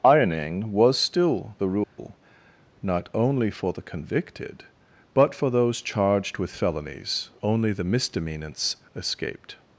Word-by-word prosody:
Ironing 85 +7 +5
was 120 +6 +6
still 170 - +2
the 100 - 0
rule, 100 +2 -4 0.6
not 90 -2 -2
only 120 -2 +2
for 95 -3 -3
the - - -11
convicted, - - -6 0.5
but 140 +1 +6
for 140 - 0
those 120 -1 +2
charged 100 -3 +1
with - - -4
felonies; - - -3
only 110 +1 +2
the 95 -2 -4
misdemeanants 80 -7 -2 0.2
escaped. - - -5
105 Hz, 125 wpm, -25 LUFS, 95-120 Hz, 0.6 s, was